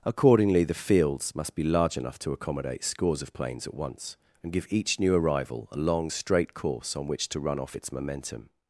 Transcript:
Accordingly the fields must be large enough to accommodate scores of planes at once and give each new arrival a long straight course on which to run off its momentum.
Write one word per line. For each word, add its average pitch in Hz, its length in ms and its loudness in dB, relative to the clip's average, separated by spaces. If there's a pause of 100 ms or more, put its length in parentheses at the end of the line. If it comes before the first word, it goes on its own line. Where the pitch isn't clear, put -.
Accordingly 107 600 6
the 85 100 0
fields 78 640 2
must 76 180 -6
be 80 100 -4
large 82 320 2
enough 62 240 -6
to 76 140 -4
accommodate 67 500 -6
scores 80 380 -2
of 67 120 -12
planes 62 340 -6
at - 80 -12
once 69 420 -10 (240)
and 85 100 -8
give 87 200 -2
each - 280 0
new 92 140 6
arrival 69 580 0
a - 60 -8
long 82 320 0
straight 85 480 0
course 65 420 -4
on 71 120 -6
which - 220 -4
to 78 100 -4
run 73 180 -2
off 67 180 -8
its - 160 -10
momentum. 65 600 -8 (200)